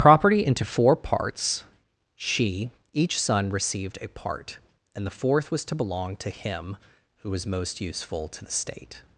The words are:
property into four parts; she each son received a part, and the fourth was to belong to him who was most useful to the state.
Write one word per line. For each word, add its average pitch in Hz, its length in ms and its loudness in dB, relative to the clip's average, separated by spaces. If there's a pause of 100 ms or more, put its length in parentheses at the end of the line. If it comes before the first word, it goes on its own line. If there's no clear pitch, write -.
property 202 440 8
into 127 180 2
four 123 320 6
parts; - 680 -4 (500)
she 107 560 -2 (220)
each 160 260 0
son 98 300 0
received 95 520 -4
a 107 60 -10
part, - 500 -10 (380)
and 101 100 -6
the 95 60 -4
fourth 143 400 0
was 160 140 -2
to - 100 -4
belong 95 400 -4
to - 140 -8
him 95 480 -8 (400)
who - 120 -10
was 95 160 -4
most 92 360 -4
useful 80 480 -8
to - 160 -14
the - 60 -14
state. - 520 -10 (140)